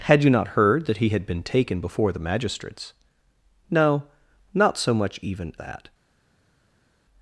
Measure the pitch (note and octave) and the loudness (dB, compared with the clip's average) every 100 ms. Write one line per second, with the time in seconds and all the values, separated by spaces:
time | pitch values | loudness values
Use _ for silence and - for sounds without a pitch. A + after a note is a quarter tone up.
0 | - D3+ C#3+ A#2+ F#2+ - G#2 C#3 D#3+ G#2 | 6 6 6 4 2 2 4 2 -2 -2
1 | A2+ G2+ F#2 F2 - C3 B2+ F2+ - - | 0 -2 -4 -8 -2 -2 0 -4 -6 -2
2 | G#2+ E2 E2 G#2+ C#3 - - - - _ | -2 -2 -4 -4 -4 -8 -12 -16 -20 _
3 | _ _ _ _ _ _ _ E3 D3+ D3 | _ _ _ _ _ _ _ 2 2 2
4 | C#3+ _ _ _ _ F#3 G#3 - - A2 | -4 _ _ _ _ 0 0 2 0 0
5 | G2 - - F2+ E2+ - - - - _ | 0 -4 -10 -8 -10 -12 -14 -16 -18 _
6 | _ _ _ _ _ _ _ _ _ _ | _ _ _ _ _ _ _ _ _ _
7 | _ _ | _ _